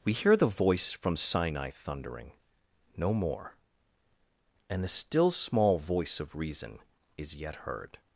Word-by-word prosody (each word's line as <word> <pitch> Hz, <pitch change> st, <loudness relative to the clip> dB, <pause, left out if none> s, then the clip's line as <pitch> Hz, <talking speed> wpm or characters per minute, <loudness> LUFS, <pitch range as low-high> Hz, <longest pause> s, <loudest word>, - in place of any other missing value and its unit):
We 105 Hz, -, +1 dB
hear 205 Hz, -, +6 dB
the -, -, +4 dB
voice 95 Hz, -3 st, +2 dB
from 90 Hz, -3 st, -2 dB
Sinai 80 Hz, -4 st, +1 dB
thundering 65 Hz, -4 st, -11 dB, 0.7 s
no 85 Hz, +6 st, 0 dB
more, 100 Hz, -6 st, -4 dB, 1.1 s
and 95 Hz, -2 st, -3 dB
the -, -, -3 dB
still 165 Hz, -, +3 dB
small 110 Hz, -, +3 dB
voice 85 Hz, +1 st, -2 dB
of -, -, -9 dB
reason 75 Hz, -1 st, -7 dB, 0.4 s
is 75 Hz, 0 st, -8 dB
yet 75 Hz, +1 st, -9 dB
heard. -, -, -9 dB
90 Hz, 140 wpm, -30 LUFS, 75-105 Hz, 1.1 s, hear